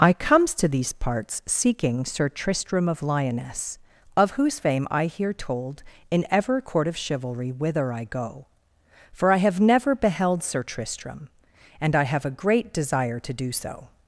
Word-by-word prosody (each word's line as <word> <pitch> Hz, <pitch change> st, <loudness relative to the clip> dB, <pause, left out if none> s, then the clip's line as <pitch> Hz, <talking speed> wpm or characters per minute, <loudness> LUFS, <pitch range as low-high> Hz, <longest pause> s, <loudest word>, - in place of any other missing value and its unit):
I 175 Hz, +1 st, +9 dB
comes 315 Hz, -, +5 dB
to 175 Hz, -, +3 dB
these 135 Hz, -5 st, -1 dB
parts 120 Hz, -4 st, -5 dB
seeking 130 Hz, -, +1 dB
Sir 145 Hz, +1 st, -1 dB
Tristram 180 Hz, +4 st, -1 dB
of 160 Hz, -3 st, -4 dB
Lyonesse, 140 Hz, -5 st, -3 dB, 0.4 s
of 195 Hz, 0 st, +6 dB
whose 285 Hz, +1 st, +1 dB
fame 135 Hz, -3 st, 0 dB
I 150 Hz, +1 st, +1 dB
hear 200 Hz, +5 st, -3 dB
told 135 Hz, -5 st, -7 dB, 0.3 s
in 175 Hz, 0 st, +1 dB
ever 205 Hz, +7 st, +3 dB
court 165 Hz, -10 st, -1 dB
of 170 Hz, -1 st, -4 dB
chivalry 125 Hz, -3 st, -4 dB
whither 150 Hz, -1 st, -2 dB
I 115 Hz, 0 st, -7 dB
go. 115 Hz, 0 st, -8 dB, 0.7 s
For 185 Hz, +1 st, +3 dB
I 190 Hz, -, +6 dB
have 200 Hz, 0 st, +2 dB
never 245 Hz, +5 st, +6 dB
beheld 180 Hz, -7 st, +1 dB
Sir 145 Hz, -9 st, -2 dB
Tristram, 115 Hz, -2 st, -9 dB, 0.5 s
and 155 Hz, +1 st, +1 dB
I 145 Hz, -1 st, +5 dB
have 145 Hz, +2 st, -2 dB
a 140 Hz, -, -2 dB
great 215 Hz, -, +1 dB
desire 130 Hz, -7 st, -1 dB
to 130 Hz, -, -8 dB
do 125 Hz, 0 st, -5 dB
so." 125 Hz, -, -6 dB
155 Hz, 170 wpm, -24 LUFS, 130-195 Hz, 0.7 s, I